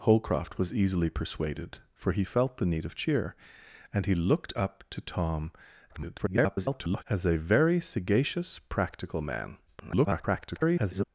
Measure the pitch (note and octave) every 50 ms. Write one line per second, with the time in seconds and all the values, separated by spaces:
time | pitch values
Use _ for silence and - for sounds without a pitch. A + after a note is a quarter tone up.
0 | - A#2 A2 A2+ - - E2+ D2 D#2+ - - - F#2 F2 - A2+ G2 F#2+ F#2 F2
1 | E2+ E2 - - - - - - D#2 D#2 D2 D#2 E2 - - - - _ _ _
2 | - G2+ E2+ G2+ F#2+ - - A#2+ B2+ C3+ - - - F2+ E2+ D#2+ D#2+ E2+ - -
3 | - D#3+ D3+ A#2+ - - - _ - - - - - - - - - - - G2+
4 | - F#2+ F#2+ E2+ E2+ F#2+ C#3+ F3 - - - - G2 F#2+ _ _ - _ - -
5 | - - - - E2+ D#2+ E2 D#2 D#2 D#2+ - - - - - - - _ - -
6 | D2+ E2+ - - - G2 F#2 G#2+ D3 G3 - - F2+ - - - - E2+ F#2+ -
7 | - - A2 F2+ F2 F2+ E2 D#2+ D#2+ E2 G#2 B2+ D#3 E3 F3 F3 E3+ - - G2+
8 | F2+ G2 G2+ A#2 C#3+ - - F3+ F3 - - - _ _ - G#2+ F#2 - - -
9 | - E2 - E2 D2+ C2 A#1+ A1+ G#1 G1+ - - _ _ _ - - - - F#2
10 | F3+ F#3+ G3 - - - F#2+ - - - - - - E3 F3 E3+ A2 F#2 F2+ F#2+
11 | G2+ _